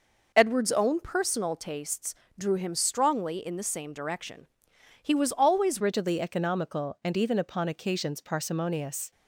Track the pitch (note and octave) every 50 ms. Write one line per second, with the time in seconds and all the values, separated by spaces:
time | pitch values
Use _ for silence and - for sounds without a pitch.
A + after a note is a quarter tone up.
0 | _ _ _ _ _ _ _ A3 A3+ A3+ A#3+ B3+ A#3 - A#3 - G#3 A#3+ D4+ E4+
1 | - - - F4+ F#4+ - - A#3+ F#3+ E3+ E3 - - E3 D3+ D3 D3 - - -
2 | - - - _ _ _ _ - F#3 G3+ F#3+ F#3 F3+ F3+ E3+ - - - - B3
3 | C4 D4 D4+ A#3 F3+ D#3+ E3 F#3 - - F3 F3+ G#3 - - E3 D3 D3 D3 C#3+
4 | C#3+ D3+ E3+ F3+ - - - - - _ _ _ _ _ _ _ - - - _
5 | _ - D4+ C#4 C#4+ B3+ - - C4+ D4+ F4+ F#4+ G4+ F#4 C#4 G3+ G3+ G3+ F#3+ G#3+
6 | F3+ F3+ F3 D#3+ E3 F3 - F3+ E3+ F3 F3+ F#3 E3 - - D#3 D3 C#3+ - _
7 | - F3 F3 F#3 A3 A3+ A#3+ G3+ E3+ - - F#3 E3+ E3+ D#3 - - G3 F#3 F3+
8 | - D#3 D3 - _ - E3 D#3 - - E3 D#3+ E3 F3 E3+ D#3 C#3+ C3+ C#3 -
9 | - - _ _ _